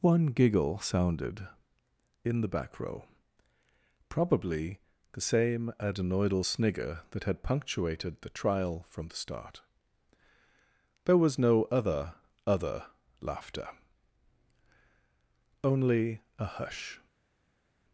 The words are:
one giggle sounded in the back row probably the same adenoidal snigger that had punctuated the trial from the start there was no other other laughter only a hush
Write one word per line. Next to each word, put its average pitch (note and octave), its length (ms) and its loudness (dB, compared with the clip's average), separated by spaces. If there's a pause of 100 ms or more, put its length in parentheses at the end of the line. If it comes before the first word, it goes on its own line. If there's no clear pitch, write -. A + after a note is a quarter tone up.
one E3+ 260 4
giggle G#2 520 4
sounded F2 680 -2 (760)
in A#2 160 0
the A2 60 0
back D#2 320 -6
row - 260 -8 (1040)
probably F#2+ 720 0 (320)
the - 80 -14
same A#2 580 0
adenoidal F#2+ 680 0
snigger D#2+ 560 -2 (120)
that - 120 -8
had F#2 180 -2
punctuated F2 800 -4
the F2 80 -14
trial F#2 540 -2
from - 240 -12
the - 80 -16
start - 480 -12 (1400)
there F3+ 120 6
was D#3+ 220 4
no A#2 320 6
other E2+ 420 0 (320)
other E2+ 400 0 (360)
laughter - 460 -10 (2000)
only B2 580 2 (160)
a A2 80 -4
hush - 560 -10 (920)